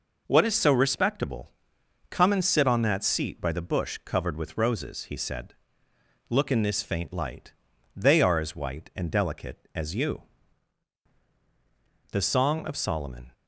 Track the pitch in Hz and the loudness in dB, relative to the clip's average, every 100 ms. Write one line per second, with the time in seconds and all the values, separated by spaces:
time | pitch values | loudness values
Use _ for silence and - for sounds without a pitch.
0 | _ _ - 139 214 - 151 127 135 - | _ _ 2 4 4 2 4 4 2 2
1 | 196 - - 62 - _ _ _ _ _ | -2 -2 -6 -6 -12 _ _ _ _ _
2 | _ - 185 202 175 156 135 120 113 95 | _ 2 4 4 2 2 4 4 2 0
3 | - - 131 - 87 82 85 147 76 - | 0 -2 -4 -2 -2 -2 -2 -2 -2 -8
4 | - 95 85 76 80 - 117 117 57 52 | -2 -2 -2 -4 -6 -2 0 0 -6 -10
5 | - 71 - 62 60 _ _ _ _ _ | -10 -8 -6 -6 -10 _ _ _ _ _
6 | _ _ _ 120 143 120 104 - - 85 | _ _ _ -2 2 0 0 -2 -4 -6
7 | 85 92 69 - - _ _ _ _ - | -4 -4 -6 -8 -20 _ _ _ _ 2
8 | 117 165 104 82 78 82 67 71 - - | 4 6 4 2 -2 -4 -6 -6 -10 -6
9 | 85 104 87 73 65 - _ - 78 95 | 0 0 0 -4 -10 -12 _ -6 -4 -2
10 | 151 - - _ _ _ _ _ _ _ | -4 -4 -10 _ _ _ _ _ _ _
11 | _ _ _ _ _ _ _ _ _ _ | _ _ _ _ _ _ _ _ _ _
12 | _ 101 - 127 139 160 - 147 - 80 | _ -2 2 2 2 0 -4 -4 -2 -2
13 | 71 62 62 _ | -4 -8 -14 _